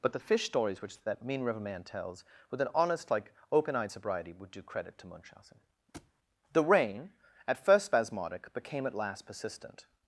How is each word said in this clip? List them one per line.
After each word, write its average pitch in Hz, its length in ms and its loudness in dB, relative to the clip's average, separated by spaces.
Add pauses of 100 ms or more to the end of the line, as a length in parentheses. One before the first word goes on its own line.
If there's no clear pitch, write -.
But 131 120 0
the 135 60 -4
fish 226 260 2
stories 107 360 0
which - 220 -12
that 104 200 -4
Mean 135 180 -4
River 117 180 -2
man 101 240 -6
tells, 90 400 -8 (260)
with 131 120 -4
an 135 120 2
honest 165 380 2
like, 107 220 0 (180)
open 151 240 4
eyed 110 160 0
sobriety, 92 440 -6
would 95 180 -16
do 98 100 -12
credit 90 380 -8
to 95 80 -16
Munchausen. - 500 -20 (960)
The 160 100 6
rain, 151 480 4 (360)
at 127 160 0
first 202 240 6
spasmodic, 95 680 0
became 135 340 -6
at - 80 -4
last 101 320 -4
persistent. - 600 -12 (200)